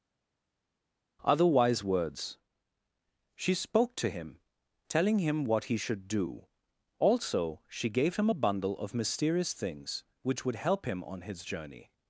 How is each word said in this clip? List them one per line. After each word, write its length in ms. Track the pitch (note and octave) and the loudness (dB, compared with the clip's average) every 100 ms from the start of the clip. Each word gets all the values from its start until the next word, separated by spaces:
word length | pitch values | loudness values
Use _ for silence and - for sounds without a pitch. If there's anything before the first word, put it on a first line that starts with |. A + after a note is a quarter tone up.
| _ _ _ _ _ _ _ _ _ _ _ _ | _ _ _ _ _ _ _ _ _ _ _ _
Other 240 | - D3 F3 | 2 4 6
wise 380 | C3+ A#2+ A#2 | 6 4 2
words 540 | G2 F#2 D#2+ C#2 - - _ _ _ _ _ _ _ _ _ - | 2 0 0 -6 -12 -12 _ _ _ _ _ _ _ _ _ -4
she 180 | - | 0
spoke 400 | F#3 - A3 A#3+ - | 0 2 2 2 0
to 140 | A2 | -2
him, 300 | F2+ D#2+ - _ _ _ _ _ | -2 -10 -14 _ _ _ _ _
telling 300 | D#3 G3 A3 | 2 2 2
him 260 | D#3+ D3+ | 2 0
what 200 | C3 A2 | 2 0
he 120 | - A2+ | 2 -2
should 300 | - G#2 F#2+ | 0 -4 -2
do; 400 | G#2+ D#2+ A1+ - _ _ _ _ _ | -2 0 -6 -16 _ _ _ _ _
also 640 | E3 A#3 - G2+ E2 D#2 _ | 2 2 0 0 0 -4 _
she 220 | - A#2 | -6 -2
gave 260 | A2+ D#3 | 0 0
him 140 | F#3+ G#3+ | 2 0
a 120 | F3+ | 2
bundle 380 | A#2 G2 F#2+ G2 | 0 0 -2 -4
of 160 | G#2 | -4
mysterious 600 | A#2+ G#2+ - D3+ E3+ F3+ | -2 -4 -2 0 0 -2
things 480 | - G2 D2 C#2+ - _ _ | -4 -6 -6 -10 -12 _ _
which 200 | B2+ C3 | -4 -2
would 120 | B2+ A2 | -2 -2
help 280 | D#3+ F#3+ | 0 0
him 180 | B2+ F2+ - | -2 -4 -6
on 160 | F#2 | -10
his 240 | F#2 F2+ - | -8 -10 -8
journey. 440 | F#2 D2+ B1 - _ | -8 -8 -14 -20 _